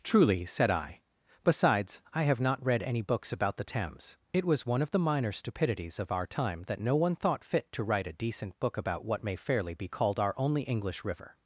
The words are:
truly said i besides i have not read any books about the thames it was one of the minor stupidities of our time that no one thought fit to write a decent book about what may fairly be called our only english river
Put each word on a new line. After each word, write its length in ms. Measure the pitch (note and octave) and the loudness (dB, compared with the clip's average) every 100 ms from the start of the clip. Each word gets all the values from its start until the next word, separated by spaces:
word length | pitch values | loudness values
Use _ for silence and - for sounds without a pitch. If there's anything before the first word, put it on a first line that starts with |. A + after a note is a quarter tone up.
truly 420 | - A3 C#3 F#2 | 6 6 8 6
said 260 | F2 - A#2 | 0 2 2
i 300 | E2+ D2+ - _ _ _ _ | 2 -2 -14 _ _ _ _
besides 580 | - - E3 G#2 G2+ - _ | 2 4 4 4 0 -10 _
i 100 | D#3+ | -2
have 160 | D3 A#2+ | 2 2
not 240 | C3 C3+ | 2 0
read 200 | B2+ A#2+ | 0 0
any 180 | C3 A#2+ | 0 -4
books 300 | G#2 A#2 - | 0 -2 -2
about 260 | G2 G2+ - | -2 -2 -2
the 60 | |
thames 540 | - A#2 F2 - - - _ | -4 -4 -4 -8 -14 -16 _
it 120 | F3+ | -2
was 200 | F3+ D3 | 0 0
one 160 | A#2+ B2 | 0 -2
of 100 | D3+ | 0
the 80 | G3 | 0
minor 320 | E3 D3 A#2 | 2 0 0
stupidities 680 | - - - C#3+ G2 E2+ - | -4 -8 -2 -2 0 -4 -6
of 120 | F#2 | -2
our 160 | F#2 F2+ | -2 -2
time 360 | - A#2 E2+ | -2 -2 -4
that 160 | F2+ G#2+ | -6 -4
no 160 | A2 | 0
one 200 | D3 F3 | 2 2
thought 280 | E3+ F#3+ C3 | 0 0 -2
fit 280 | - E3 - | -2 -2 -2
to 100 | - | -6
write 240 | G#2 G#2 F#2 | 0 0 -2
a 60 | |
decent 460 | D#2+ A#2 - G2+ - | -4 -4 -4 -8 -4
book 180 | B2 - | -2 -2
about 280 | G2 E2+ | -4 -4
what 180 | A2 G#2 | -4 -4
may 120 | G#2+ | -2
fairly 380 | F#2+ - B2 E2+ | -6 -2 -2 -2
be 140 | E2+ F#2 | -6 -8
called 320 | - A2 G#2 | 0 0 2
our 140 | G2+ A#2 | 0 0
only 260 | C#3 D3 | -2 -2
english 400 | B2+ A#2 G2 F2 | -2 -2 -2 -4
river 340 | G#2 F2 - - | -6 -6 -10 -20